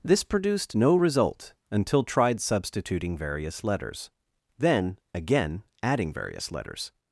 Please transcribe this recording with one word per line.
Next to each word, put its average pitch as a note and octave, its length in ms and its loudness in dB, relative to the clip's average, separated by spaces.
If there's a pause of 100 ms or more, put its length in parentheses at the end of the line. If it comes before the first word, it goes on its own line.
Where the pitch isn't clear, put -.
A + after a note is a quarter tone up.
This F3 200 4
produced G3+ 520 -2
no B2+ 220 6
result, C#3+ 600 2 (180)
until G#2+ 320 2
tried A#2+ 360 2
substituting F2+ 800 -4
various D2+ 460 -6
letters; - 460 -4 (480)
then, G#2+ 400 2 (160)
again, F2 500 -2 (180)
adding A2+ 320 -2
various G1+ 380 -8
letters. G1+ 400 -10 (200)